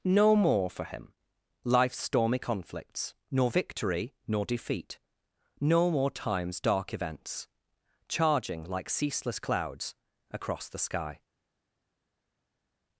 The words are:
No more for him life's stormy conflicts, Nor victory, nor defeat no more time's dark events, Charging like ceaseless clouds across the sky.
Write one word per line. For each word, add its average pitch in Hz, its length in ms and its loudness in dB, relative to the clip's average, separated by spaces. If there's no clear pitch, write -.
No 208 320 6
more 127 340 4
for - 140 -6
him - 300 -10
life's 123 360 2
stormy 120 400 2
conflicts, - 720 -6
Nor 131 220 2
victory, 113 640 -2
nor 104 180 0
defeat - 540 -6
no 170 300 4
more 139 200 2
time's 90 500 -2
dark 98 340 0
events, - 560 -6
Charging 131 580 0
like 92 260 -6
ceaseless - 500 -4
clouds 82 540 -4
across - 380 -6
the - 140 -8
sky. 78 380 -6